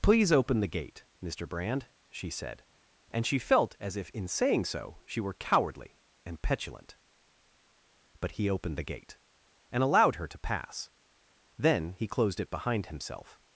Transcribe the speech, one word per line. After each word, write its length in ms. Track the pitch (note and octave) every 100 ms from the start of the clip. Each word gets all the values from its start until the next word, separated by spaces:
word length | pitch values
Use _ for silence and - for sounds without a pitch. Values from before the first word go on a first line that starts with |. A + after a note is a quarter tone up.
"Please 300 | - A3+ F#3+
open 300 | D3+ B2+ A#2
the 60 | G2
gate, 380 | F2+ C#2+ - _ _
Mister 240 | F2 -
Brand," 400 | E2 E2+ F#2+ C3+ - _ _
she 220 | - F2
said; 320 | - B1+ A1+ _ _ _ _ _
and 120 | A2+
she 140 | A#2 C#3
felt 380 | - B3+ A#2 -
as 160 | G2+
if, 140 | F#2+ F#2
in 160 | A2 F#2
saying 380 | - C4+ B2+
so, 320 | F2 D2 G#1+ -
she 160 | - B2
were 140 | G2
cowardly 640 | - - F3+ F2 C2+ - _ _ _
and 160 | - E2
petulant. 560 | - C#3 - A#1+ - - _ _ _ _ _ _ _ _ _ _ _ _
But 120 | F2+
he 180 | - G2+
opened 280 | F#2+ F#2 D2
the 140 | D2
gate, 280 | C2+ - - _ _ _ _ _
and 120 | A#2+
allowed 320 | C3 F#3 G3+
her 120 | - E2+
to 120 | -
pass; 500 | - G2 - - - _ _ _ _ _ _
then 380 | - C#3 A2+ E2 F#2
he 100 |
closed 340 | A2 - G#2+ F#2
it 120 | F#2
behind 360 | E2 B2 A2+ F#2+
himself. 540 | D2 - G1+ - - _